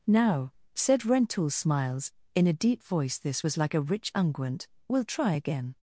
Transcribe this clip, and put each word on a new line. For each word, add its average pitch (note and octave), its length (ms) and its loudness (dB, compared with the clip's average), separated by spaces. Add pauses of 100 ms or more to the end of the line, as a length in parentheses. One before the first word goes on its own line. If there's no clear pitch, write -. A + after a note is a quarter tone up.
"Now," G#3 440 2 (220)
said C4 320 2
Rentoul A3 460 2
Smiles, C3+ 600 -2 (220)
in F3+ 140 4
a E3+ 60 4
deep A#3 300 0
voice C#3+ 340 -2
this - 280 -4
was D#3 140 -2
like D3+ 160 0
a D#3+ 80 0
rich D#3+ 320 -4
unguent, C3+ 540 -2 (220)
"we'll B3+ 160 0
try A#3 280 -2
again. C3+ 440 -4 (180)